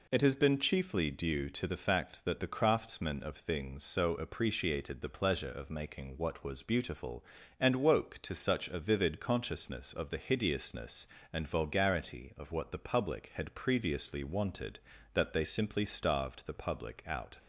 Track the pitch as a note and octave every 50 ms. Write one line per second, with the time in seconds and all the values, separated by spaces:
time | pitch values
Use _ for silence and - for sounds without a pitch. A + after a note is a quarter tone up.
0 | _ _ - A#2+ C#3 C#3 C3 - D3 C#3 C#3 C#3 - - G3 F#3 F3+ - - F#2+
1 | E2 D2+ C2+ - E2+ E2 D#2 C#2+ C#2 C#2+ - - - E2+ F#2 - - - F#2+ F2
2 | C#2 - - - - F2+ D#2+ - F#2 E2+ - - A#2 G#2+ A2 A2+ - - - -
3 | E2+ D#2 C#2+ C#2 - D2+ D2 - - - D#2+ D2 C2+ C2+ C2+ C#2+ - - - F#2+
4 | F2 E2+ E2 - D#2+ - - - A2+ A2 G2+ - - E2+ D2 C#2+ - - - C2+
5 | - D2 - - G2 F#2+ F#2 - - C2 B1 C2+ C#2 C#2 D#2+ D2+ D2+ - - -
6 | C2+ C2+ C2+ C2+ E2 D#2+ - - - C#2+ C2+ - - - A2+ B2 A#2+ - D#2+ -
7 | - B1+ A#1 A#1 - - - - - - - _ B2+ C3 B2+ B2+ C3+ D#3 C#3+ G2
8 | - - - - - - F#2 - - - F#2 D#2 - - F2 F2 D#2 G2+ A2 F#2+
9 | F#2+ E2 D#2+ - - - A#2+ A#2+ B2 - E2 - - - C2 B1+ C#2 - - -
10 | D#2+ D#2 - D2 - - C3 A#2+ A2+ E2+ C#2+ C2 - - - A#1+ A1 A1+ - -
11 | - - - - - - - D#2+ D#2 C#2+ - E2 D#2+ D2+ D#2 F#2+ G2 G2 F#2 E2
12 | - - - B1 B1+ - - - D2 - D#2+ D#2+ D2 - - - - - - B2
13 | G#2+ F2 B1+ - - - - - D2+ - - - - C3 B2+ A#2+ A2+ E2+ C#2+ C#2
14 | - - - C#2+ C#2 C#2 E2 G2+ G2+ G2 - - - G#1 - - - - - -
15 | - - _ F2+ D#2+ - - E2 D#2+ - - - G#2+ G#2 - G#2+ G#2 - - -
16 | - E2 D2 C#2 C2+ C2 - - - - D2+ - - F2 D#2 - A#1 A1+ A1 -
17 | - E2 D2+ B1+ G1+ - - - -